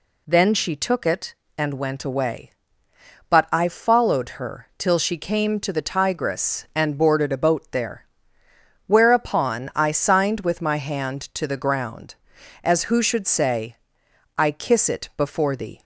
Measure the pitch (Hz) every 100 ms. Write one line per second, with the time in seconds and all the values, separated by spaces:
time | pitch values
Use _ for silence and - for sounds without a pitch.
0 | _ _ - 170 190 220 - 143 - 247
1 | 165 160 - - _ - 147 135 135 135
2 | 143 131 127 113 - _ _ _ _ _
3 | - - _ 165 - 165 175 - - 233
4 | 226 139 123 - 127 - - _ 185 170
5 | - 165 - 214 214 214 208 160 147 190
6 | 190 170 120 92 - - - 156 156 143
7 | 156 151 147 135 156 160 _ 127 110 -
8 | _ _ _ _ _ _ _ _ - 214
9 | 226 240 240 185 131 117 131 - 151 151
10 | - 190 196 214 180 170 160 151 139 143
11 | 135 139 - - 143 135 135 139 117 -
12 | - - _ - - - - 175 - 233
13 | 220 233 190 - 135 117 113 - _ _
14 | _ _ _ - 156 147 - 233 - 107
15 | - - 143 - 143 131 110 98